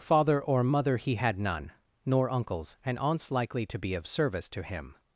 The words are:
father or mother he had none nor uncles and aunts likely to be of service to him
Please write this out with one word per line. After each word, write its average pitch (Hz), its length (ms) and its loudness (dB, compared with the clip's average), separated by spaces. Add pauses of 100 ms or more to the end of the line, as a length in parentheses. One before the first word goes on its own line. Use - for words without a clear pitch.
father 151 400 6
or 131 220 2
mother 139 340 2
he 123 180 -2
had 107 220 0
none 90 360 -2 (340)
nor 131 240 2
uncles 101 520 -4
and 127 140 -4
aunts 156 320 -2
likely 123 380 -2
to - 100 -8
be 92 160 -4
of 85 140 -6
service 101 420 -2
to - 140 -8
him 76 320 -10 (200)